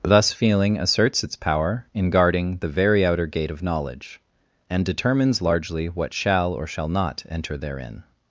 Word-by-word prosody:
Thus 105 +2 +6
feeling 105 -2 +2
asserts - - +3
its - - -7
power 80 +11 -2
in 95 -5 -1
guarding 90 0 +3
the 85 - -5
very 95 +5 +3
outer 85 -1 +1
gate 80 +1 -4
of 75 0 -11
knowledge, 80 -8 -6 0.5
and 90 +1 0
determines 125 +5 +1
largely 85 -1 -1
what 85 -1 -5
shall 90 -3 +1
or 80 - -6
shall 80 -1 -6
not 85 -4 -3
enter 80 -2 -6
therein. 65 -4 -10
90 Hz, 165 wpm, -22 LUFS, 80-100 Hz, 0.5 s, Thus